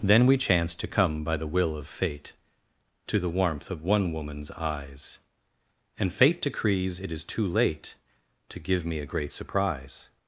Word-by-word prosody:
Then 105 +5 +7
we 135 +1 +7
chance 85 -9 +3
to - - -5
come 80 -6 +1
by 80 +1 0
the 80 0 -5
will 80 -1 +1
of 75 - -9
fate 75 0 -4 0.7
To 105 - +2
the 90 -2 -2
warmth 85 -4 -1
of 85 -5 -6
one 100 -1 +2
woman's 75 -2 -6
eyes, 75 -3 -5 0.8
And 95 - 0
fate 135 - +5
decrees 95 -9 0
it 95 -3 -6
is 80 -1 -4
too 110 +5 -1
late 85 -4 0 0.5
To - - -8
give 90 -2 0
me 80 -2 -2
a 75 - -5
great 75 0 -3
surprise. 80 -9 -3
85 Hz, 175 wpm, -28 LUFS, 75-95 Hz, 0.8 s, Then